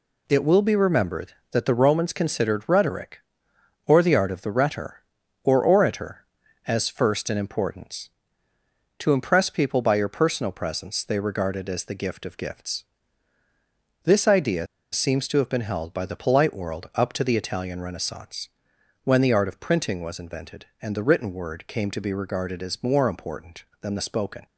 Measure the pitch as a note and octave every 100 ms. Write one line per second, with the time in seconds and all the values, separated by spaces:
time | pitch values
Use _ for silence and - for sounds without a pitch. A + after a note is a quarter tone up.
0 | _ _ _ C#3 D3 F#3 G#3 G#3 G3 D3
1 | F#2 E2+ F2 _ _ B2 B2 A#2+ C3+ D#3
2 | E3+ - E3 - A2 G#2+ - F#3 F3+ F2
3 | - - _ _ _ _ _ _ - D#3
4 | F3 C3 F#2+ F#2 G#2+ A2 C#3+ - D2+ -
5 | _ _ _ _ - C3 - G3 D3+ -
6 | E2 - _ _ _ _ - A#2 - -
7 | A#2 G#2 - G#2 G2 - F#2+ F#2 - -
8 | - _ _ _ _ _ _ _ _ _
9 | D#3+ C3+ - F3+ - - C#3 C3 A#2 G#2
10 | G2+ - D#3+ - G#2 - E2 D#2 F2+ -
11 | - G#2 G2+ G2 F#2+ F#2+ F#2+ F2+ - G2
12 | F#2+ - F2 - D#2 - - - _ _
13 | _ _ _ _ _ _ _ _ _ _
14 | - G#3 - G3 B2+ F2 E2 _ _ -
15 | - C3+ - C#3+ B2+ B2 G#2 F2+ E2 F#2
16 | F#2 F2 - C3 D#3 - E2+ D#2+ - -
17 | A#2+ - C3 A2+ - F#2+ F#2 F2+ F2+ F2
18 | - - - - - _ _ _ _ _
19 | - B2+ C3 G#2+ G2 - - E3+ - F#2
20 | E2+ E2+ F2 D#2+ E2 G2+ - _ A2 G2+
21 | A2+ E3+ A2 F2+ E2+ E2 - A#2 G2+ G#2
22 | G2+ G2 F#2+ F#2 F#2 F2+ F#2 - B2 C#3
23 | B2 E2+ - D#2 E2 - _ _ G#2 G2+
24 | - A2+ G2+ - -